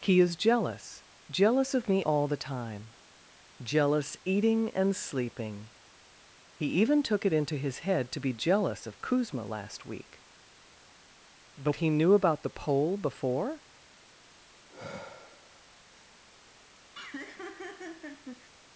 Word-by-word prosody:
He 185 -2 +5
is 175 -1 +5
jealous, 230 +6 0 0.3
jealous 260 +8 +3
of 250 -3 0
me 195 -1 +2
all 150 -3 +1
the 145 - -1
time, 115 -5 -9 0.7
jealous 145 +2 +1
eating 225 +4 +2
and 190 +1 +1
sleeping! 115 - -6 0.8
He 150 - -3
even 285 - +3
took 210 -5 -1
it 195 - +2
into 150 -1 0
his 135 -2 -5
head 175 -11 -1
to 145 - -5
be 135 -1 -1
jealous 180 - 0
of - - -12
Kuzma 235 - -2
last 105 -2 -9
week." - - -14 1.3
"But 150 +3 -2
he 160 - +3
knew 160 +5 +5
about 170 -7 +4
the - - -5
Pole 150 +6 0
before?" 200 - -3
155 Hz, 110 wpm, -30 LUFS, 135-200 Hz, 1.3 s, He